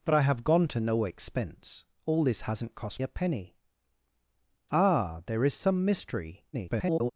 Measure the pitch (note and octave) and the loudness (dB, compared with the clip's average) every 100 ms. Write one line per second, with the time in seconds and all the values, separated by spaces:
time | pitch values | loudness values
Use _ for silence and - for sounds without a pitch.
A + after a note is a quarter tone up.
0 | - D3+ C#3 B2+ C3+ E3+ E3+ A#2+ A2 A2+ | 2 4 4 2 4 4 4 0 0 2
1 | G2+ - - C3 F#2 - - - _ _ | 0 -2 -4 -4 -4 -8 -14 -14 _ _
2 | - D#3+ C#3+ A2+ - A2 A#2 - A#2+ - | -2 2 2 0 -2 -4 -4 -8 -10 -6
3 | C3 - F3+ C3 F2+ _ _ _ _ _ | -6 -2 -2 -2 -8 _ _ _ _ _
4 | _ _ _ _ _ _ _ D3+ G3 D3+ | _ _ _ _ _ _ _ 2 4 2
5 | F2+ E2 F2 A2+ C#3 - G3 F#3 F#3+ G3+ | 0 -6 -4 0 0 2 0 2 0 0
6 | - A2+ D#2+ E2 _ B2+ F#2 A2+ F3+ E3 | -2 -6 -6 -14 _ -8 -4 -2 0 0
7 | B3 | -2